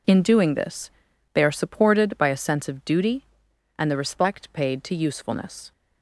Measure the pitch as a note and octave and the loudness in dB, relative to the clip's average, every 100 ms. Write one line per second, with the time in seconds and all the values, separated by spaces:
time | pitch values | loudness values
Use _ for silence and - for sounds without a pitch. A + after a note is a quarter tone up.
0 | - F#3+ F3+ A3+ E3 C#3 - - - _ | 6 4 6 4 4 0 -6 -8 -16 _
1 | _ _ _ - D3 - - - G#3+ G#3 | _ _ _ 0 2 0 -8 2 4 4
2 | G#3+ A3 D3 C3+ - D3 C#3+ C3+ - D#3+ | 2 0 -2 0 -2 -2 -4 -10 -2 0
3 | G#3+ C4 _ _ _ _ _ - D3+ C#3 | 0 -4 _ _ _ _ _ -4 -2 -2
4 | C#3+ - F3+ - - - C3+ C3 - E3+ | -6 -2 -2 -2 -14 -6 -4 -4 -6 -4
5 | D#3 - - - - - - _ _ _ | -4 -4 -8 -8 -8 -16 -20 _ _ _